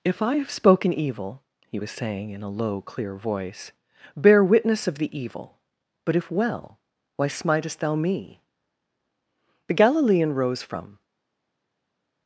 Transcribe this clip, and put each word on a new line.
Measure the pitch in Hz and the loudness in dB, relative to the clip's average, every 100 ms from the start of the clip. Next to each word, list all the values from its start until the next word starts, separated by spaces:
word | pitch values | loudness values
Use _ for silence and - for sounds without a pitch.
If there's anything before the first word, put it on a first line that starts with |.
"If | 190 - | -4 -2
I | 220 294 | -2 -2
have | 269 | -4
spoken | - 208 185 - | 4 6 6 2
evil," | - 147 107 95 135 _ _ _ | -2 -4 -4 -10 -10 _ _ _
he | 107 | -8
was | 104 | -8
saying | - 117 98 104 | -8 -6 -6 -8
in | 101 | -10
a | 104 | -8
low, | 101 113 98 | -4 -4 -4
clear | - - 101 98 | -8 -8 -8 -6
voice, | 113 101 95 - - _ _ _ - - | -4 -4 -6 -12 -20 _ _ _ -18 4
"bear | 202 208 | 6 8
witness | 190 220 226 220 - | 6 4 4 -2 -4
of | 143 | -4
the | 151 147 | -6 -6
evil; | 120 - - _ _ _ _ _ - | -8 -10 -14 _ _ _ _ _ -2
but | 160 | -2
if | - | -2
well, | 170 233 110 - 98 _ _ _ - | -2 -2 -4 -12 -20 _ _ _ -4
why | 143 | -4
smitest | - 170 156 156 - | -2 0 0 -2 -6
thou | 156 156 | -2 0
me?" | 165 180 95 - _ _ _ _ _ _ _ _ _ _ _ _ - | 0 -2 -6 -20 _ _ _ _ _ _ _ _ _ _ _ _ -4
The | |
Galilean | 175 214 320 254 185 156 | 4 4 4 2 4 2
rose | 135 127 127 | 0 -2 -2
from | - 90 95 101 _ _ _ _ _ _ _ _ _ _ _ _ | -6 -10 -12 -20 _ _ _ _ _ _ _ _ _ _ _ _